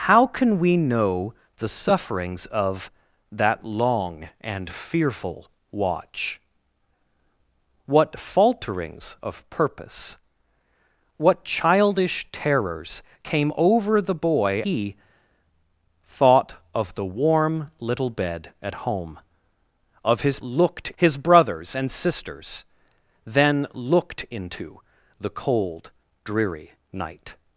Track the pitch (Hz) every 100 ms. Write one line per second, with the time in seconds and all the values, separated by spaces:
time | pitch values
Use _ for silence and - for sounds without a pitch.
0 | - 214 254 - 247 196 175 175 147 120
1 | 101 90 101 - _ _ 113 - - 190
2 | - 95 90 90 - 110 98 95 - _
3 | _ _ _ 104 107 107 113 107 123 117
4 | 92 80 76 _ - 98 90 - - 165
5 | 151 117 92 107 - _ _ 104 95 82
6 | - - - - _ _ _ _ _ _
7 | _ _ _ _ _ _ _ _ - 147
8 | 156 - - - 220 247 - 92 80 -
9 | - - 104 - _ - 151 - - -
10 | - - _ _ _ _ _ _ _ _
11 | _ _ 160 185 - - 165 190 208 190
12 | 185 - - - 151 139 95 80 80 -
13 | _ _ - 156 147 147 175 226 202 214
14 | 202 170 165 147 98 101 196 151 101 -
15 | _ _ _ _ _ _ _ _ _ _
16 | _ - 131 127 - - _ 117 104 -
17 | 98 95 156 160 156 160 143 _ 117 123
18 | 131 110 90 85 - _ 101 - - 101
19 | 82 78 _ _ _ _ _ _ _ _
20 | 107 117 143 135 123 127 175 - - -
21 | 170 139 160 175 135 82 87 131 131 -
22 | 180 - - 73 - - - _ _ _
23 | _ _ - 120 147 143 143 - 123 170
24 | - - - 113 90 - 80 78 _ _
25 | _ _ 101 - - 117 92 82 - _
26 | _ _ - 107 104 80 78 _ _ 98
27 | 82 90 - - _